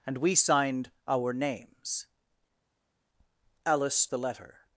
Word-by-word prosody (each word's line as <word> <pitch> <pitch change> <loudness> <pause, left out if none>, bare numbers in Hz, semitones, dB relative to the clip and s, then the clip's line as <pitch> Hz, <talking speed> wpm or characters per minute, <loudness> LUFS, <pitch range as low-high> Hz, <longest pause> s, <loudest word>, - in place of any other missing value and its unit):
And 135 0 -6
we 175 +7 +1
signed 135 -6 +4 0.2
our 125 -2 0
names. 135 -2 -5 1.6
Alice 140 -3 +3
the - - -4
letter. 125 -4 -8
135 Hz, 100 wpm, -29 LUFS, 125-140 Hz, 1.6 s, signed